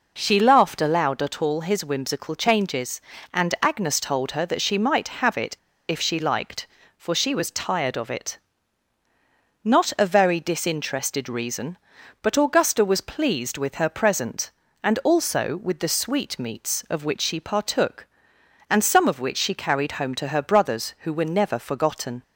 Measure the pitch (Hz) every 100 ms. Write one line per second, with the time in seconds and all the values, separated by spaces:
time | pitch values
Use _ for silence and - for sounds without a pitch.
0 | _ - - 202 226 269 190 - 151 170
1 | 147 135 143 - 156 151 165 208 147 139
2 | 131 143 - 156 233 220 190 131 123 -
3 | - - - 180 175 - 311 311 165 -
4 | - 135 135 147 175 - - 202 233 302
5 | - - 247 - 113 - _ _ - 160
6 | - 165 156 113 - - - _ _ _
7 | - 170 269 247 127 - - 185 135 127
8 | 117 123 - - _ _ _ _ _ _
9 | _ _ _ _ _ _ 214 285 359 -
10 | 196 202 185 170 170 165 175 160 - 135
11 | - 139 127 120 120 - 131 180 _ -
12 | - _ 220 277 285 330 320 - 202 190
13 | - - 302 147 123 - 139 - 160 -
14 | 214 190 117 - - _ _ _ 208 226
15 | 277 339 - 139 113 170 180 170 165 -
16 | - 277 - - 117 - - - - 160
17 | 147 - - 160 - 208 - - 165 -
18 | - _ _ _ _ _ _ 208 - 359
19 | 311 151 127 - - - - 139 147 -
20 | 135 127 139 151 143 208 190 113 - -
21 | 165 156 160 180 202 120 - 135 156 -
22 | 131 123 _